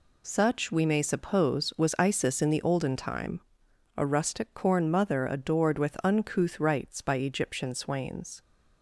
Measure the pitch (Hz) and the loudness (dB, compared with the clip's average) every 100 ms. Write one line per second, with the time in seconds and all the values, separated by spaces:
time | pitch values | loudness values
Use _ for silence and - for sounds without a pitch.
0 | _ _ - - 214 247 - 160 160 151 | _ _ -6 2 2 0 -2 2 2 2
1 | 147 - - 196 143 131 - - 165 - | 0 -4 0 2 2 2 -4 0 0 2
2 | 185 - 127 - 151 151 160 175 147 131 | 2 2 0 2 2 2 2 2 2 -2
3 | - 60 - - _ _ _ _ _ - | -4 -6 -6 -8 _ _ _ _ _ -4
4 | 143 147 156 - - - 190 185 160 175 | 0 2 0 -4 -8 -2 2 2 2 2
5 | 202 139 131 139 131 160 160 143 147 - | 2 0 0 -4 0 2 2 2 -2 0
6 | 185 214 214 - 175 - 151 143 - - | 0 0 0 0 0 0 0 0 -4 -8
7 | - 135 135 - - - 131 123 - 139 | -4 -2 -2 -4 -6 -4 -6 -6 -6 -6
8 | 127 - - - _ _ _ _ | -6 -10 -12 -18 _ _ _ _